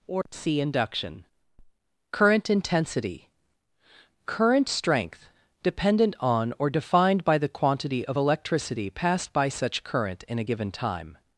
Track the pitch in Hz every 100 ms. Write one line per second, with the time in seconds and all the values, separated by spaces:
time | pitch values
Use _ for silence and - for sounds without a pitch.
0 | - 185 - - 165 147 147 135 110 -
1 | 90 85 - _ _ - - _ _ _
2 | _ - 208 214 - 202 - 165 160 135
3 | 101 80 _ _ _ _ _ _ _ -
4 | _ _ - - 226 269 269 - - 135
5 | 85 - - _ _ _ 180 - 196 214
6 | 220 - 131 117 113 - 143 151 - 180
7 | 185 196 165 156 143 - 143 135 151 131
8 | - 139 143 151 - 156 - 117 98 -
9 | 175 180 - 147 139 - 123 - - 135
10 | 104 90 - 117 110 110 104 - 117 87
11 | 80 78 _